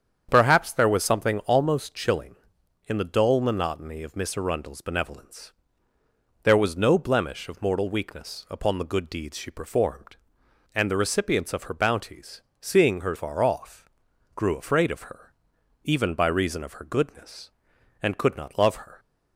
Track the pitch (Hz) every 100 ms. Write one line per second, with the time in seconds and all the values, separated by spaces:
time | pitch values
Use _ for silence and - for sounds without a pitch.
0 | _ _ - 127 117 165 - - 113 101
1 | - 110 113 107 - 127 151 147 - -
2 | - 90 - - _ _ _ _ - 110
3 | 90 110 110 131 123 104 85 78 78 78
4 | 78 95 92 - 92 80 73 71 - 87
5 | 85 69 - - - _ _ _ _ _
6 | _ _ _ _ - 107 101 85 110 175
7 | 123 127 78 - - 87 101 92 101 107
8 | - 76 - - - - 107 95 82 98
9 | 85 85 76 - - - 82 - 92 -
10 | - - _ _ _ _ _ 107 107 95
11 | 101 - 208 123 85 - - - 107 113
12 | - - - - _ _ - 190 151 92
13 | 90 82 76 76 123 - - - _ _
14 | _ _ _ - 104 69 - 147 170 80
15 | - - - _ _ _ _ _ - 147
16 | 110 82 85 87 92 80 71 - 76 123
17 | 147 - - - - _ _ _ _ _
18 | 107 95 135 - 73 - 104 - - -
19 | _ _ _